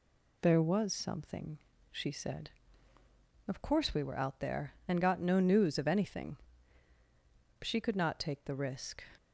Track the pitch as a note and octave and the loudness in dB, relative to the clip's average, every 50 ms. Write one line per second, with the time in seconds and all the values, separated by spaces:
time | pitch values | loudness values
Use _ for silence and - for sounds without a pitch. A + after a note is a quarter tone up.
0 | _ _ _ _ _ _ _ _ - F3 E3 E3 D#3+ D#3+ F#3 G#3+ A3 F#3+ - - | _ _ _ _ _ _ _ _ 4 6 6 6 6 4 2 0 0 -2 -4 -6
1 | - - - F#3 D#3 - - - - - D3+ - _ _ _ _ - _ - - | -6 -6 -6 -8 -8 -8 -10 -8 -8 -10 -12 -14 _ _ _ _ -20 _ -12 -6
2 | - C#3+ C#3+ - - C3 C3+ D#3 D3+ - - - _ - - - - - _ - | -6 -6 -6 -4 -6 -6 -6 -6 -10 -14 -18 -20 _ -20 -20 -20 -20 -20 _ -20
3 | - _ _ _ _ _ _ - _ - F#3 - - - C#4+ D#4+ C#4+ - - D3+ | -20 _ _ _ _ _ _ -14 _ -8 -8 -8 -2 0 2 2 2 0 -2 -2
4 | C#3+ C#3 - - C3+ C3+ - _ C#3 C3 B2+ C#3+ C#3+ C#3 - - - - F3+ F3 | -4 -2 -2 -2 -4 -4 -4 _ -4 -4 -2 -4 -6 -8 -12 -12 -4 -2 0 2
5 | F3+ F#3 F#3 - F3 F3 F#3 F#3+ F#3 F#3 F#3+ A3 G#3 D#3 - - C3+ D3 F3 G#3+ | 4 2 2 2 2 2 4 4 6 6 6 6 4 4 2 0 0 2 2 2
6 | F#3 - - - C2+ D#2 C#3+ - - - - - _ _ _ - _ _ _ _ | 0 -2 -6 -8 -8 -8 -10 -12 -16 -20 -20 -20 _ _ _ -20 _ _ _ _
7 | _ _ _ _ _ _ _ - _ _ _ _ - - - A3+ - A#3+ G#3 G3 | _ _ _ _ _ _ _ -20 _ _ _ _ -8 -4 -4 0 0 0 0 2
8 | E3+ D#3 - - - D#3+ C#3+ - _ - C#3 C3 C#3 C3+ C3 - - - - - | 2 0 0 -2 -4 -4 -4 -4 _ -6 -4 -2 -4 -4 -4 -6 -10 -12 -12 -12
9 | - - - - _ _ | -16 -20 -20 -20 _ _